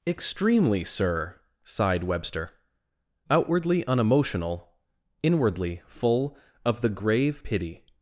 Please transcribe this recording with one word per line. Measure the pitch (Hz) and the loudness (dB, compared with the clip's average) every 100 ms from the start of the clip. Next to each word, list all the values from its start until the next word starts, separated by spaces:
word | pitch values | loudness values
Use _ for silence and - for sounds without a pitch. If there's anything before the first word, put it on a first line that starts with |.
| - | -6
"Extremely, | 170 - - 208 233 147 98 | -4 -6 -2 2 4 4 2
sir," | - - 95 82 80 - _ _ | -2 0 0 0 -6 -12 _ _
sighed | - - 101 90 | -12 -2 0 0
Webster, | 90 87 - 82 85 _ _ _ _ _ _ _ _ | 0 -2 -4 -6 -10 _ _ _ _ _ _ _ _
outwardly | 156 - 175 170 175 | 0 2 -2 0 0
unemotional, | - 127 110 139 139 98 85 87 - _ _ _ _ _ | 2 2 4 2 2 -4 -4 -8 -10 _ _ _ _ _
inwardly | 156 170 117 87 87 85 | 0 2 2 0 -6 -6
full | _ - 117 117 143 - _ _ | _ -2 0 0 -2 -8 _ _
of | 120 110 | -2 0
the | 117 | -2
grave | 95 107 113 143 143 | 0 0 2 0 -2
pity. | - 101 85 87 _ _ | -4 -4 -4 -10 _ _